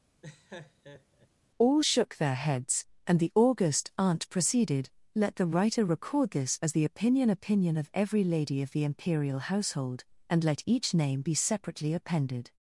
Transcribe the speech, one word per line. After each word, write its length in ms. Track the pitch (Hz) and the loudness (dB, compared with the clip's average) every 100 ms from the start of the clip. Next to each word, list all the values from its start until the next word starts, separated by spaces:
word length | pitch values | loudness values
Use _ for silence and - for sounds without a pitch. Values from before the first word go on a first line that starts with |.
| _ _ 160 - _ 175 156 _ 143 143 _ _ _ _ _ _ | _ _ -20 -20 _ -20 -20 _ -20 -20 _ _ _ _ _ _
All 240 | 240 294 | 2 4
shook 340 | 294 254 - | 2 0 -2
their 200 | - 147 | -2 -2
heads, 500 | 131 147 127 127 - - - | 0 -2 -2 -2 -6 -6 -12
and 140 | - 170 | 0 2
the 120 | 165 | 4
August 560 | 214 247 254 175 135 - - | 4 4 4 0 0 -4 -2
Aunt 320 | 190 165 - | 0 0 -4
proceeded: 600 | 185 160 247 214 139 135 - - | -2 0 0 0 -2 -4 -14 -8
"Let 220 | 220 202 | -2 -2
the 100 | - | 0
writer 380 | 175 165 214 240 | 0 2 2 2
record 480 | 196 160 - 285 254 | 0 0 0 0 0
this 260 | 147 131 - | -2 -2 -2
as 100 | 160 | -2
the 140 | 160 | 0
opinion 480 | 151 - 233 262 247 | 0 0 2 4 2
opinion 440 | 185 - 208 175 156 | 0 0 2 2 0
of 100 | 147 | -2
every 280 | - 202 214 | -2 0 0
lady 380 | 185 160 147 139 | 2 0 0 -2
of 120 | 135 | -2
the 120 | 151 | -2
Imperial 540 | 147 143 185 156 143 135 | -2 -2 -2 0 0 -4
Household, 680 | 135 196 202 147 127 127 - - - | -2 -4 -2 -4 -6 -8 -14 -20 0
and 160 | 170 | 2
let 180 | 160 147 - | 2 0 0
each 260 | 240 - | 0 2
name 300 | 175 143 135 | 0 2 0
be 100 | 135 | -2
separately 640 | 151 - 214 - - 151 | -2 -2 -4 -6 -6 -4
appended." 560 | 170 - 165 131 123 120 _ _ | -4 -2 -2 -2 -4 -10 _ _